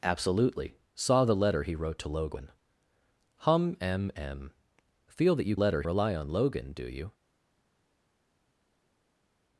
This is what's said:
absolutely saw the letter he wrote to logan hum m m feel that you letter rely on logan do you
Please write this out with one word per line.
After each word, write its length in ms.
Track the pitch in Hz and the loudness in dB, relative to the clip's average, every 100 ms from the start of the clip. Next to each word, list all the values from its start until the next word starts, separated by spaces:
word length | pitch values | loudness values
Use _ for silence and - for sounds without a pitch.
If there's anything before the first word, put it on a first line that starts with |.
absolutely 720 | 90 87 95 92 123 - 67 - _ | 0 0 0 4 2 0 -10 -12 _
saw 300 | - - 127 | -8 2 4
the 100 | 120 | 4
letter 280 | 98 101 80 | 4 4 2
he 120 | 71 | -2
wrote 240 | 78 80 80 | -4 -4 -6
to 100 | 76 | -6
logan 420 | 76 78 - 69 _ _ _ _ _ _ _ _ | -4 -4 -6 -12 _ _ _ _ _ _ _ _
hum 420 | _ - 165 175 180 | _ 2 2 2 -2
m 320 | 92 95 98 | -2 -2 -4
m 360 | - 71 67 67 _ _ _ _ _ | -6 -10 -10 -14 _ _ _ _ _
feel 300 | _ - 175 | _ 0 2
that 100 | 151 | 2
you 100 | 98 | 0
letter 280 | 101 101 78 | 2 2 2
rely 300 | 80 95 107 | 0 0 0
on 160 | 85 73 | -2 -2
logan 420 | 85 135 65 65 | 0 0 -2 -8
do 160 | 71 60 | -10 -10
you 260 | 64 95 _ _ _ _ _ _ _ _ _ _ _ _ _ _ _ _ _ _ _ _ _ _ _ _ | -8 -12 _ _ _ _ _ _ _ _ _ _ _ _ _ _ _ _ _ _ _ _ _ _ _ _